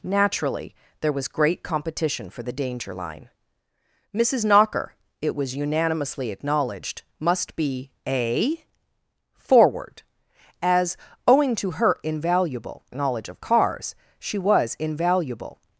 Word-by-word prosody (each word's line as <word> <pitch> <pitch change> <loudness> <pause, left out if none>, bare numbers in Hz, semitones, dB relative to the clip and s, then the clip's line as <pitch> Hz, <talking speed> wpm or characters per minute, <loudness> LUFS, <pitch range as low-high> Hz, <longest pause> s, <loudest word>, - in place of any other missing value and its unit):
Naturally 200 +1 0 0.3
there 155 - +2
was 140 -2 -3
great 155 +3 +1
competition 155 -1 -3
for 120 - -10
the 125 +1 -6
danger 125 -5 -5
line. 85 -4 -9 0.8
Missus 235 +2 +1
Knocker, 210 +1 +4 0.3
it 155 - -1
was 135 -3 -3
unanimously 145 -4 -1
acknowledged, 145 +5 -3 0.2
must 175 +3 0
be 135 -4 -3 0.2
a" 135 - 0 0.7
forward" - - +4 0.6
as, 180 -1 +2 0.3
owing 260 0 +6
to 195 -3 -2
her 225 +6 +2
invaluable 155 - -2
knowledge 130 -7 -2
of 90 - -14
cars, 235 0 +1 0.2
she 205 - -4
was 190 - +3
invaluable. 155 -3 -2
155 Hz, 115 wpm, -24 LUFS, 135-185 Hz, 0.8 s, owing